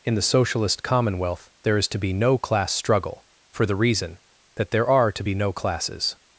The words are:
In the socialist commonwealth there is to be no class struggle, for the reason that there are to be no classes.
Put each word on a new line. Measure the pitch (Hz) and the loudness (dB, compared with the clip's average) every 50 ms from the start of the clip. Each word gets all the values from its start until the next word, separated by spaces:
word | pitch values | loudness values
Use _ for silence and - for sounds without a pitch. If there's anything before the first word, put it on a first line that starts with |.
| _ | _
In | 123 113 | 0 0
the | 104 - | 0 0
socialist | - - 131 123 - - 113 107 95 - - | 2 4 4 2 2 0 0 0 0 -2 -4
commonwealth | - - 127 123 117 107 95 90 92 87 87 - - _ _ _ - | -2 0 0 0 0 0 -2 -2 -2 -4 -4 -6 -10 _ _ _ 0
there | 113 107 | 0 2
is | 104 98 - | 2 0 -2
to | - 101 | -4 -4
be | 98 95 | -2 -2
no | 95 98 113 127 135 123 | 0 0 2 2 2 0
class | - - 113 101 95 - - | 0 0 0 0 0 -2 -4
struggle, | - - - 110 98 85 - - - _ _ _ _ _ _ | -4 0 2 2 2 2 -4 -12 -12 _ _ _ _ _ _
for | - - 117 | -2 -2 0
the | 98 101 | 0 2
reason | 95 113 120 113 98 92 82 85 - _ _ _ _ _ _ _ | 2 2 2 2 0 -4 -6 -10 -16 _ _ _ _ _ _ _
that | - 107 - | -6 -4 0
there | - 110 117 | 0 0 2
are | 127 135 135 120 107 | 4 4 4 4 2
to | - - | 0 -2
be | 101 101 98 | -4 -4 -2
no | 98 104 101 | 0 -2 -2
classes. | 92 - - 101 87 80 - - - - - - - _ _ _ _ | -2 -2 -4 -4 -4 -4 -6 -8 -6 -6 -6 -6 -6 _ _ _ _